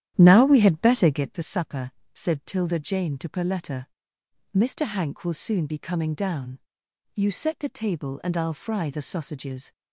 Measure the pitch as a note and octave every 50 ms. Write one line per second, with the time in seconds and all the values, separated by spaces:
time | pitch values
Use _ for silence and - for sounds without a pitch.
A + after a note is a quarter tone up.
0 | _ _ _ - F3 F3+ F#3 G#3+ C4 C#4 C#4+ B3 G3+ G3 D#3+ - - A#3 B3 -
1 | F#3 D#3 C#3 - C#3 - _ - D#3+ - - F#3 E3 _ - C3+ B2+ B2+ _ _
2 | _ _ _ - - F3+ D#3+ C#3+ _ - - F#3 F3+ E3 F3 D#3+ D3 - G3 F#3+
3 | F3+ D#3+ C#3+ C3+ - D#3+ - F#3 F3 F3+ F#3+ F3+ - - C#3 B2+ C3 _ _ _
4 | _ _ _ _ _ _ _ _ _ _ - F#3+ A3+ B3+ - - D4+ G#3+ G3+ G3+
5 | E3+ C#3+ - - - F3 D#3+ - - - A3 F#3 D#3 D3 D#3 D3+ - - F3+ E3
6 | D#3+ D#3 D#3 - G3+ F#3+ E3+ C#3+ B2+ B2+ B2+ - _ _ _ _ _ _ _ _
7 | _ _ _ - G3 G#3 - - - D#4 D#4+ _ - C#4 _ - A3 G#3+ F3+ D3+
8 | - C3+ C3+ - - F3+ E3 E3+ E3 E3 D#3 - - - A3 G3+ E3+ D3 C3 D3+
9 | C#3+ - - E3+ D3 - D#3 C3+ - C3+ C3 C3 - - _ _ _ _